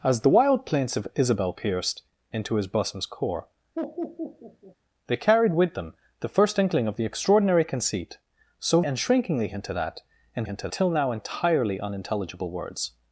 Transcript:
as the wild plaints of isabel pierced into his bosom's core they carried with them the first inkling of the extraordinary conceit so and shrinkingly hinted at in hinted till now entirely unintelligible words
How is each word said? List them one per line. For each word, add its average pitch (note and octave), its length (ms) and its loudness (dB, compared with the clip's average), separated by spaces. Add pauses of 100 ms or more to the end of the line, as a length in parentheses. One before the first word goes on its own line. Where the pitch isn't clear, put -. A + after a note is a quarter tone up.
as B2 180 2
the - 80 6
wild C4 360 6
plaints C3+ 320 -2
of G#2 160 -4
isabel G2+ 400 0
pierced - 520 -4 (280)
into A2 240 -4
his G2 140 0
bosom's G2+ 360 -4
core F2+ 440 -6 (1600)
they A#2+ 80 0
carried A3 380 4
with E3+ 200 2
them E2 200 -8 (260)
the - 80 -4
first G3+ 300 2
inkling E3+ 280 2
of G#2+ 100 -2
the A2+ 100 -2
extraordinary F#3+ 580 2
conceit - 540 -4 (420)
so - 240 2
and C3+ 140 -2
shrinkingly D#3+ 500 0
hinted G2+ 300 -6
at E2 240 -6 (340)
in A#2+ 80 -2
hinted G2+ 300 -6
till F3+ 240 0
now C#3+ 200 0
entirely A#2 680 0
unintelligible G2 720 -4
words - 420 -8 (200)